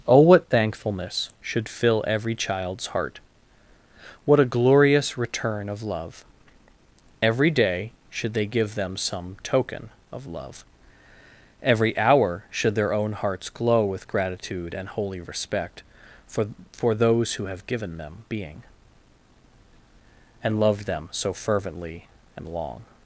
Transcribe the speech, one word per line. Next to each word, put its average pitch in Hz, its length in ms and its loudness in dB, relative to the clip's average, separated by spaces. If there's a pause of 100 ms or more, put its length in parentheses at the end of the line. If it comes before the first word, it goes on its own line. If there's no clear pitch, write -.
Oh, 127 120 10
what 170 300 8
thankfulness 107 800 -2 (120)
should - 280 -4
fill 113 380 0
every 110 260 -2
child's 92 540 -6
heart! 80 320 -6 (1040)
What 143 140 8
a 139 60 6
glorious 139 720 4
return 107 520 -4
of 104 140 -8
love! 85 320 -8 (1040)
Every 123 300 2
day 104 400 2 (180)
should 113 240 -6
they 107 140 -2
give 110 260 0
them 95 240 -4
some 90 460 -6
token - 460 -2 (220)
of 131 160 -12
love. 76 380 -12 (960)
Every 110 380 2
hour 107 500 4
should - 240 0
their 104 200 0
own 107 200 -2
hearts 101 360 -6
glow 117 360 2
with 95 220 -6
gratitude 92 680 -4
and 95 120 -10
holy 95 320 -6
respect - 600 -8 (420)
for 110 220 -2 (280)
for 113 200 0
those 117 380 2
who 104 120 -6
have 95 220 -10
given 107 300 -6
them 80 300 -14
being, 98 360 -10 (1800)
and 107 160 0
loved 104 280 2
them 80 240 -6
so - 200 -4
fervently 87 720 -4 (320)
and 78 120 -14
long. 80 340 -8 (240)